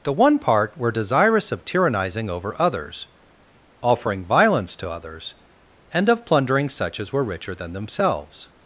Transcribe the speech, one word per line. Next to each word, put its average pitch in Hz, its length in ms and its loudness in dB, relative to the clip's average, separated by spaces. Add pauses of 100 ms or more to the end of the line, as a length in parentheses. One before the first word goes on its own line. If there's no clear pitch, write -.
The 143 100 -2
one 277 260 4
part 107 380 2
were 120 140 0
desirous 139 600 2
of 101 120 -6
tyrannizing 110 680 0
over 87 300 -6
others, 113 480 -2 (760)
offering 107 420 0
violence 135 520 2
to 92 120 -8
others, 82 460 -12 (560)
and 196 180 2
of 233 160 0
plundering 139 440 2
such - 300 -4
as 104 140 -8
were 139 100 0
richer 95 300 -6
than 85 200 -10
themselves. 104 760 -4 (160)